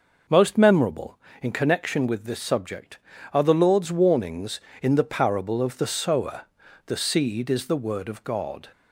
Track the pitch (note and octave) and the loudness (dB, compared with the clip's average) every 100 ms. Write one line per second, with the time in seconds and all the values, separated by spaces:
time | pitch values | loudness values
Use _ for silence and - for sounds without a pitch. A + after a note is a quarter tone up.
0 | _ _ _ D#3+ G3 - G#3+ F#3 G#2+ D#2 | _ _ _ 4 4 6 6 6 2 -2
1 | - _ - - B2 - C#3+ - - D3+ | -12 _ -20 -10 -8 -2 0 0 -2 -2
2 | B2 A2+ G#2+ A#2 - A#2+ F2+ F#2 _ - | -2 -4 -6 -10 -2 -4 -4 -14 _ -20
3 | _ - - C#3+ D3 D#3+ F3 G3 E3 E3+ | _ -20 -4 2 4 4 4 2 0 2
4 | F3+ D3 F2+ E2 G#2 - - - C3 C#3+ | 4 4 -2 -8 -10 -12 -16 -6 0 2
5 | D3 - B2 G2+ F#2+ A2+ B2+ - - - | 0 0 0 0 -4 -4 -4 -4 -6 -4
6 | - D3 F2+ - - _ - - - A#2 | -2 -2 -2 -10 -18 _ -20 -20 -10 -6
7 | - E3+ C3 G#2+ B2 B2+ - D#3+ A2 G#2 | -2 -2 -2 -4 -4 -4 -2 -4 -4 -6
8 | F#2+ A2 - A2 D2 C#2+ - _ _ | -8 -10 -6 -6 -6 -10 -18 _ _